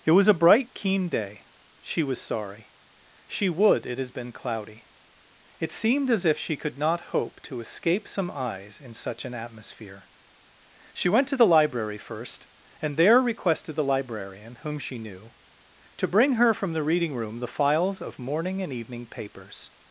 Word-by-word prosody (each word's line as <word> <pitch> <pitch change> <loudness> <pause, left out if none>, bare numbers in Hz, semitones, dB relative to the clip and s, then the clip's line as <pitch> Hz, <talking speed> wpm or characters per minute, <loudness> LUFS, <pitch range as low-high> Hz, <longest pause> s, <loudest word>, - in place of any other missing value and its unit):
It 155 - +3
was 195 +4 +7
a 210 - +9
bright 205 +9 +6
keen 190 -2 -1
day; 105 -7 -4 0.4
she 170 - -2
was 135 -4 -1
sorry; 105 0 -5 0.5
she 200 - 0
would 195 +5 +4
it 125 +1 -5
has 130 -1 -3
been 125 -1 -8
cloudy. 110 -2 -7 0.7
It - - -2
seemed 260 +5 +4
as 220 -7 +2
if 155 -2 +3
she 155 - -2
could 150 -3 -5
not 160 +4 -1
hope - - -2
to 125 - -7
escape 170 - 0
some 185 -3 0
eyes 110 -5 -6
in 120 -3 -10
such 115 +2 -2
an 125 -1 -7
atmosphere. 110 -4 -9 0.9
She - - 0
went 235 +9 +4
to 275 -2 0
the 240 - +8
library 125 - +3
first, 115 +2 -7 0.3
and 150 -2 -3
there 215 +10 +8
requested 180 - 0
the 155 - +1
librarian, 115 -5 -4
whom 150 -1 -4
she 130 -2 -6
knew, 110 0 -12 0.6
to - - 0
bring 245 +9 +4
her 235 -2 +5
from 195 -5 -3
the 160 -1 -1
reading 165 0 +1
room 115 -2 -5
the 120 0 -6
files 160 +7 +1
of - - -8
morning 160 +9 -3
and 185 -8 -4
evening 120 0 -8
papers. 110 -2 -9
145 Hz, 180 wpm, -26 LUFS, 115-185 Hz, 0.9 s, a